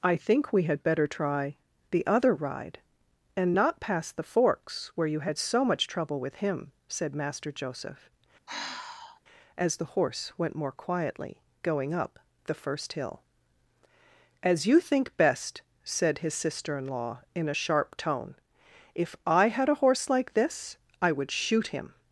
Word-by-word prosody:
"I 180 -1 +5
think 225 - +2
we 195 -3 +5
had 150 -3 -1
better 160 -2 +4
try 145 -1 -2 0.3
the 175 - +1
other 245 +5 +6
ride, - - -6 0.6
and 180 -2 +2
not 210 - +4
pass 170 -7 -2
the 160 - -6
forks 230 +9 +1
where 165 -2 0
you 155 0 -2
had 150 0 -3
so 240 +3 +3
much - - +3
trouble 150 -5 -3
with 135 +2 -6
him," 195 -8 -3 0.2
said 150 -4 -4
Master 145 0 -4
Joseph, 135 -3 -9 1.5
as 175 -3 +1
the 165 - -7
horse 185 - -1
went 165 -3 -2
more 145 -4 -4
quietly, 175 -3 -5 0.2
going 150 -2 -1
up 165 - -4 0.3
the - - -2
first - - -6
hill. - - -7 1.2
"As 180 +1 +3
you 300 +8 +9
think 290 -6 0
best," - - +3 0.2
said - - +1
his 160 -3 -3
sister 155 -2 -2
in 135 -1 -6
law, 120 -3 -6
in 165 -4 -2
a 145 - -2
sharp 150 0 +1
tone, - - -3 0.6
"If 175 -1 -3
I 180 +6 +7
had 265 +5 +1
a 295 -1 +4
horse 265 -1 +5
like 255 -2 +2
this 235 +8 0 0.2
I 175 -3 +5
would 140 -2 -4
shoot 225 -1 +2
him!" - - -8
165 Hz, 165 wpm, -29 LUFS, 150-210 Hz, 1.5 s, you